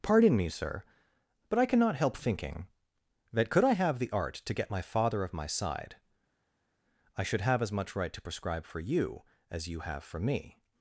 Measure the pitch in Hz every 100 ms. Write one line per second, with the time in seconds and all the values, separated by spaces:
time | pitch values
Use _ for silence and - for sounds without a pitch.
0 | - 220 226 117 87 - 82 - - _
1 | _ _ _ _ _ 220 254 240 233 139
2 | 143 - 127 98 71 67 92 _ _ _
3 | _ _ _ 113 117 175 262 196 180 127
4 | 123 104 71 - - 107 - 98 - 110
5 | 113 107 92 82 73 - 95 - - -
6 | _ _ _ _ _ _ _ _ _ _
7 | _ - 95 110 107 123 110 101 92 101
8 | 87 - - - 90 82 - 80 90 170
9 | 78 - _ _ _ 85 82 82 82 73
10 | - 80 113 135 - _ _ _